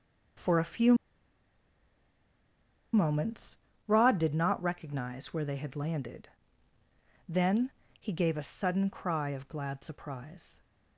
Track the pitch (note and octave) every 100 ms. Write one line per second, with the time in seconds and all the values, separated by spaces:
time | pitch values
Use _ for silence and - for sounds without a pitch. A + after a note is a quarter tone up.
0 | _ _ _ - - E3 E3 - A#3 A#3+
1 | _ _ _ _ _ _ _ _ _ _
2 | _ _ _ _ _ _ _ _ _ A3
3 | D#3+ D3+ F3+ A#3 - - _ _ - G#3+
4 | B3 G3 D#3 D#3 E3+ - F3 F3 D3 C#3+
5 | B2 B2 - E3 D3 C#3 C#3+ C#3+ D3+ D#3+
6 | B2 - - _ _ _ _ _ _ _
7 | _ _ - F3 F3+ G#3+ B3+ _ _ _
8 | - E3 E3 D3+ C#3+ - F#3 F#3 G3 -
9 | F#3 D#3+ C#3+ C3+ C3+ D3+ C#3 C#3 - D3
10 | - C3 A#2+ - - - _ _ _